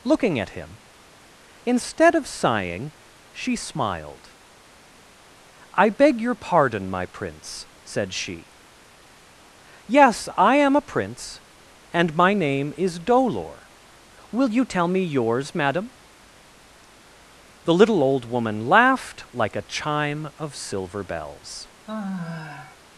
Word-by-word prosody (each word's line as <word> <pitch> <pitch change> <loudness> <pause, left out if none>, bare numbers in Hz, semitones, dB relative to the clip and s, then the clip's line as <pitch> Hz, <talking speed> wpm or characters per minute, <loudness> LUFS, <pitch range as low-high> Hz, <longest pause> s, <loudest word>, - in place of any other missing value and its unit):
Looking 310 +6 +1
at - - -6
him, - - -15 0.8
instead 285 +8 +3
of 320 -5 0
sighing, 110 - -3 0.4
she 250 -2 -4
smiled. - - -7 1.4
"I 220 - +5
beg 280 +2 +4
your 245 +2 -1
pardon, 115 - +1
my 90 -1 -5
Prince," - - -12 0.2
said 95 -2 -6
she. 90 -3 -7 1.3
"Yes, 265 0 +5
I 260 - +6
am 285 -1 +5
a 290 - +2
prince, - - -7 0.5
and 170 -2 +1
my 180 +2 +6
name 145 -7 -1
is 180 -1 -2
Dolor; 245 +8 0 0.6
will 265 +4 +1
you 260 +5 +2
tell 175 -6 -1
me 185 +1 0
yours, 135 -3 -2
madam?" 175 - -1 1.7
The 165 - +4
little 220 -2 +6
old 135 -1 +1
woman 115 -2 -4
laughed 255 - +4
like - - -3
a - - -7
chime 150 0 -3
of 150 -3 -10
silver 100 +1 -8
bells. - - -11
170 Hz, 110 wpm, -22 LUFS, -, 1.7 s, I